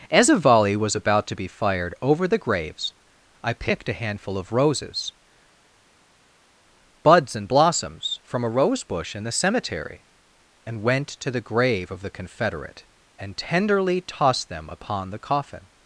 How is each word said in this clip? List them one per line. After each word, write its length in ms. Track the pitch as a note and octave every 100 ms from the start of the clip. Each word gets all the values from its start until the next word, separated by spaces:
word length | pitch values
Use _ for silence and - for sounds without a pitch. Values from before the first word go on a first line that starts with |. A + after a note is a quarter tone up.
| -
As 200 | E3 B3
a 60 |
volley 400 | C4+ C#3 A2+ G#2
was 200 | G#2 G#2+
about 320 | G#2 G#2+ G#2 -
to 80 |
be 120 | G#2 F#2
fired 460 | - G#2 F#2 F2 -
over 260 | B2+ D3+ F3+
the 100 | A3
graves, 560 | - F#2+ D#2 - - _ _ _ _ _
I 100 | A#2
picked 360 | A#2 - G3+ -
a 40 |
handful 440 | - A2+ G#2 - F#2+
of 140 | F2
roses, 640 | A2+ D3 C3 - - - _ _ _ _ _ _ _ _ _ _ _ _ _ _ _ _ _ _ _
buds 340 | D3+ F3 C#3 A2+
and 120 | G2+
blossoms, 720 | C3+ E3 - D#2+ D#2 - -
from 200 | _ B2+
a 60 | A#2+
rose 340 | A#2 E3 C4
bush 320 | - F2 - G#2
in 80 |
the 80 | A2+
cemetery, 720 | - F#3 A#3 - E2+ D2+ - _ _ _ _ _ _ -
and 160 | A2+
went 260 | A2 C3 D3
to 220 | - C3+
the 100 | B2
grave 500 | - A#2 B2+ G2+ F2+
of 120 | F#2
the 80 | F#2+
Confederate 720 | - F2+ - A2+ E2 C2 - _ _ _ -
and 180 | G2 F#2+
tenderly 640 | - E3+ G#3 G3+ F#3+ F3+
tossed 480 | - - C#3 B2 -
them 200 | E2 D#2+
upon 400 | - - G2+ F#2+
the 80 | G#2+
coffin. 500 | - C#3+ C#3 - F#2 _